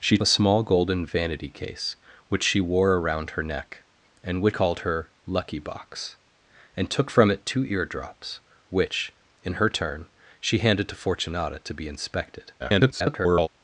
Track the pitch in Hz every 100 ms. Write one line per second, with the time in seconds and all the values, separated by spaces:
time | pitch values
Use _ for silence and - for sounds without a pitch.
0 | - 104 104 - 104 104 110 92 90 92
1 | 80 87 82 76 71 - - - - -
2 | - - _ 95 - 98 87 90 95 92
3 | 82 78 78 - 80 69 - - _ _
4 | _ _ 90 90 104 - 92 85 90 82
5 | 82 _ - 92 - 76 - - - -
6 | - - _ _ _ - - - 95 -
7 | 139 - 104 98 - 127 135 98 80 67
8 | 60 - - - _ _ _ 92 82 -
9 | - _ _ _ 90 90 107 - 80 76
10 | 85 _ - _ - 107 113 98 101 -
11 | 101 87 - 87 78 71 - 73 76 71
12 | - 90 - - - _ - 98 131 -
13 | - - 87 87 80 _